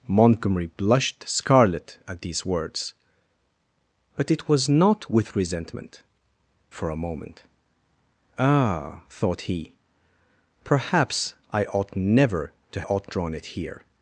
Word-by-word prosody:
Montgomery 100 -5 +4
blushed 120 +7 +1
scarlet 115 - +3
at 90 -2 -11
these 85 -3 -5
words; - - -4 1.2
but 140 +3 -2
it 160 -1 -1
was 145 -3 +4
not 190 +9 +4
with 115 0 +1
resentment. 85 -4 -5 0.7
For 85 - -6
a 80 - -6
moment: 80 -3 -9 1.0
"Ah!" 130 - +1
thought 90 - -3
he, 85 -5 -6 0.9
"perhaps - - +1 0.2
I - - 0
ought 100 0 -4
never 100 - +2 0.2
to - - -7
ought 100 0 -4
drawn 85 -4 -4
it 75 - -11
here!" - - -10
100 Hz, 115 wpm, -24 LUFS, 85-130 Hz, 1.2 s, Montgomery